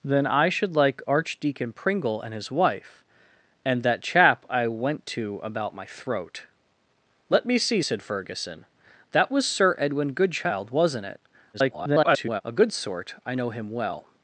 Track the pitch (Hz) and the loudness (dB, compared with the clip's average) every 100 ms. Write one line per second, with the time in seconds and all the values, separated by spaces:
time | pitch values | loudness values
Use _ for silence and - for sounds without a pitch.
0 | 143 139 139 135 170 - 202 156 139 135 | 2 2 4 2 2 0 0 2 2 0
1 | - 143 170 - 147 135 120 - 190 202 | 0 0 0 -4 -6 -4 -8 -4 -2 0
2 | 127 110 117 110 - 139 180 98 - - | -2 -4 -6 -10 -6 0 0 0 -12 -20
3 | _ _ _ _ _ _ 135 123 120 104 | _ _ _ _ _ _ 0 2 2 0
4 | - 175 170 123 - 127 117 113 131 160 | 2 6 6 4 -2 -2 0 -2 -4 -4
5 | - - 107 101 110 110 107 95 95 - | -8 -6 -6 -6 -8 -6 -6 -8 -16 -12
6 | - 107 85 - - _ _ _ _ _ | -6 -6 -6 -14 -20 _ _ _ _ _
7 | _ _ _ 196 - 247 - 220 - 110 | _ _ _ 0 2 0 2 0 0 -4
8 | - 101 92 92 - 80 - _ _ - | -4 -8 -6 -10 -10 -12 -20 _ _ -20
9 | _ 151 - 277 254 - 190 - 143 143 | _ 2 4 0 -2 2 2 4 -2 0
10 | 143 131 190 156 185 98 104 135 170 127 | -2 0 0 0 -4 -4 -2 2 2 0
11 | 98 - _ _ _ 107 135 - 143 147 | -8 -14 _ _ _ 0 0 0 2 4
12 | 156 - - 107 - 117 220 - - 90 | 4 2 0 -4 -4 2 2 0 -6 -6
13 | - - - 127 120 113 107 117 107 82 | -8 -12 -6 -4 -4 -6 -6 -4 -4 -6
14 | - _ | -12 _